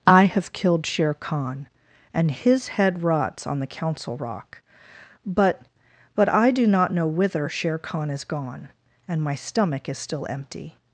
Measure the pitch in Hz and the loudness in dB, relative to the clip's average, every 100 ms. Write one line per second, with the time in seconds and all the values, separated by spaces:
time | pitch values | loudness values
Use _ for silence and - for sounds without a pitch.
0 | - 185 196 190 - - 180 170 - - | 8 8 6 2 -4 -2 2 2 0 0
1 | 156 143 - 151 127 139 139 _ _ _ | 0 -2 -6 -4 -4 -8 -14 _ _ _
2 | _ - 165 131 247 262 - - 196 180 | _ 0 0 2 2 2 0 0 0 2
3 | 170 156 113 - - 143 135 - 160 156 | 0 0 0 -6 -6 -4 -6 -6 -6 -6
4 | - 120 120 104 - - _ _ - - | -8 -8 -8 -10 -14 -20 _ _ -20 -20
5 | - _ - 180 190 - - _ _ _ | -20 _ -4 2 2 2 -10 _ _ _
6 | _ - 202 214 240 254 226 196 185 175 | _ 0 4 6 4 4 4 4 2 2
7 | 160 160 190 160 143 - 165 160 - 160 | 0 0 0 0 -4 -2 -2 -4 -6 -6
8 | 151 139 - 151 131 139 143 _ _ _ | -4 -6 -6 -8 -8 -12 -16 _ _ _
9 | - 160 151 139 - - 185 135 - 135 | -6 -4 -2 -4 -4 0 0 -2 -6 -10
10 | - 147 - 135 139 - 151 _ _ | -8 -8 -6 -8 -10 -14 -14 _ _